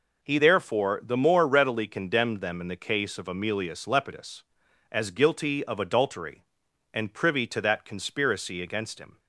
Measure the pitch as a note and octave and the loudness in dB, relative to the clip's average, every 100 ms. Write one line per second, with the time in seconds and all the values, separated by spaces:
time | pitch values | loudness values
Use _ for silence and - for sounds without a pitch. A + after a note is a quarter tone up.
0 | _ _ - D3 D3+ F#3 - A2 G2 G2+ | _ _ -2 6 6 6 2 0 2 0
1 | A#2 B2 D3 F3+ D3+ C#3 C3+ A#2 G#2+ G#2+ | -2 2 4 6 6 4 4 0 -4 -6
2 | F#2 A2+ A#2 G#2+ F#2 F2 F2 F2+ - G#2+ | 0 2 2 -2 -6 -6 -8 -8 -4 -2
3 | G2+ - F#2 F#2 A2 G2+ F2+ D#2 - C3 | -2 -8 -8 -4 -2 -2 -4 -8 0 0
4 | A#2 - - - _ _ _ _ _ A2+ | 0 -16 -16 -20 _ _ _ _ _ -4
5 | G#2 F2+ D3+ D3+ D3+ C#3+ C#3 G#2+ F#2+ A#2 | -4 4 2 4 -4 -4 -6 -6 0 0
6 | C#3 - D#2+ - _ _ _ _ _ A2+ | 0 -4 -12 -14 _ _ _ _ _ -6
7 | G#2+ - E3 C#3+ A#2 A2+ G#2 G#2+ - G2+ | -6 -2 0 0 -4 -2 0 -2 -4 -10
8 | - - C#3 G2 - F2+ F2 G#2 - - | -8 -2 -2 -2 -6 -8 -6 -6 -8 -12
9 | - _ | -18 _